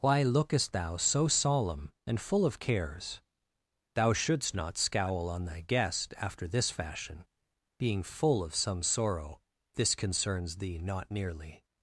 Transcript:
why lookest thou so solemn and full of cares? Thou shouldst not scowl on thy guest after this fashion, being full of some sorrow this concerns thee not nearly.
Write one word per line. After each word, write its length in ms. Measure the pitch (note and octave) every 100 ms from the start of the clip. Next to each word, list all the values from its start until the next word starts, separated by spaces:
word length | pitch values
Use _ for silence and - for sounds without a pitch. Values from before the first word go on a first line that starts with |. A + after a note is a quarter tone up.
why 220 | C3 C#3+
lookest 480 | C3 C3 D3+ C#3 -
thou 260 | G2 E2+ E2+
so 300 | - C#3 D#3
solemn 640 | - C#3+ C#3+ F#2+ D2 D2 _
and 140 | - A2+
full 260 | - G3+
of 140 | E3+ -
cares? 640 | - A2 D#2 D#2 - - _ _ _ _ _ _ _
Thou 200 | - A2+
shouldst 420 | G#2 - D#3+ -
not 220 | F#2 E2 -
scowl 520 | - G#2+ F#2+ F#2 F2
on 160 | F2
thy 160 | F2 E2
guest 520 | E2 B2 F#2+ - - -
after 300 | G2 - E2+
this 240 | A#2+ -
fashion, 540 | - D#2+ - - D#2+ - _ _ _ _ _
being 260 | B2 G2
full 400 | - - D#3 A#2+
of 120 | E2
some 280 | - - F#2
sorrow 580 | E2+ - A2 F2 D2+ - _ _ _
this 200 | - A2+
concerns 640 | - G2+ F2 G#2 F#2 F2 F2
thee 220 | F#2+ E2+
not 300 | F2+ F#2+ -
nearly. 540 | G#2 F#2 D#2+ D#2 D#2 _ _